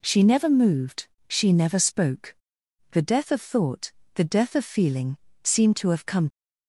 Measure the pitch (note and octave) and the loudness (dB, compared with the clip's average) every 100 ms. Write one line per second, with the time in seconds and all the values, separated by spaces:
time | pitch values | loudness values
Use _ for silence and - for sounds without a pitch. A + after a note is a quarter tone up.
0 | - G#3 G3+ C4 E4 C4+ A#3 C#3 C3 - | 0 4 4 4 2 2 2 0 -4 -10
1 | - _ _ - G#3 F3 E3 F#3+ - - | -18 _ _ -2 2 4 2 0 -2 0
2 | D#3 C3 - _ _ _ _ _ _ F3 | -2 -2 -12 _ _ _ _ _ _ -4
3 | D3+ B3 D4 C#4 - B3 D3+ - - - | 0 -2 0 -6 -2 -2 -2 -4 -14 -18
4 | - - D#3+ G3+ B3 D4 - - E3 C3 | -12 -6 -2 0 0 -4 -4 -2 -2 -2
5 | C3 C#3 - _ - - A3 G#3 F#3 E3 | -6 -8 -16 _ -4 2 2 2 -2 -4
6 | - F#3+ D#3 _ _ _ | -4 -2 -2 _ _ _